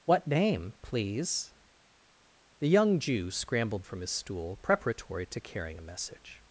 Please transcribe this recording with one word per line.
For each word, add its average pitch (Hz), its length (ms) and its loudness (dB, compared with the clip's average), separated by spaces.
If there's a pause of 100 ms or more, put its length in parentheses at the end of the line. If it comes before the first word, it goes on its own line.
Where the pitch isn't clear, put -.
What 180 200 6
name, 143 560 2
please?" 113 720 -2 (1040)
The 147 80 0
young 202 320 6
Jew 104 300 0
scrambled 110 540 -2
from - 180 -10
his 90 100 -6
stool 90 460 -6
preparatory 113 720 -2
to - 120 -8
carrying 82 400 -8
a 82 60 -12
message. - 680 -14